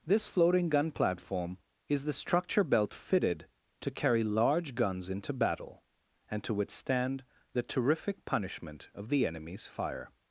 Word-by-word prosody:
This 210 +6 +3
floating 175 0 +4
gun 150 +1 +3
platform 90 -4 -2 0.3
is 145 -1 +1
the 150 - 0
structure 175 +7 +3
belt 110 - +2
fitted - - 0 0.3
to - - -2
carry 115 -1 +2
large 125 +8 +2
guns 95 -7 -1
into 100 +7 -3
battle, 125 -4 -2 0.5
and 105 -1 -4
to 110 - -1
withstand 130 +5 +1 0.3
the 125 - +2
terrific 155 +11 0
punishment 85 -7 -4
of 100 +2 -9
the 145 -2 +3
enemy's 80 +3 -7
fire. - - -5
125 Hz, 145 wpm, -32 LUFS, 100-150 Hz, 0.5 s, floating